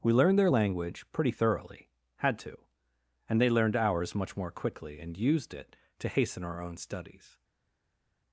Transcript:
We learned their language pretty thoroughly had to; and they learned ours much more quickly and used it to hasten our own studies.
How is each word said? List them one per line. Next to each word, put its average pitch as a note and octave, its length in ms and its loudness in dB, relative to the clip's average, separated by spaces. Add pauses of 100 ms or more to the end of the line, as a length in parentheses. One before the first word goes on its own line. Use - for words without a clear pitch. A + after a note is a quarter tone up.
We A#2 100 4
learned F3 260 6
their G3 100 4
language G2 640 0
pretty C#3+ 200 0
thoroughly - 600 -2 (260)
had C3 240 0
to; - 260 -16 (640)
and A2+ 100 4
they B2 80 4
learned A2+ 300 2
ours F2+ 360 0
much G2 220 -4
more F2+ 160 -6
quickly D2+ 480 -8
and E2+ 160 -10
used C3+ 380 0
it C#2 200 -14 (260)
to A#2 100 -4
hasten G#2+ 340 -2
our F2 160 -6
own F2 160 -8
studies. - 640 -14 (960)